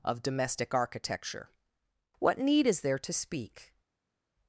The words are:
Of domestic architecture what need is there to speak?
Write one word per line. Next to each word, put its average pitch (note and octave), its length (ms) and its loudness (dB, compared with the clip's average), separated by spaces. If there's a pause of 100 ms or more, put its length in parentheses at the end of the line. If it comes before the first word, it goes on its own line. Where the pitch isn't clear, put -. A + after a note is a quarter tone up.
Of A#2+ 200 0
domestic C3 500 0
architecture - 760 -4 (640)
what F4+ 220 2
need C#4+ 260 4
is G#3 160 2
there C3+ 160 0
to - 160 -6
speak? - 640 -8 (720)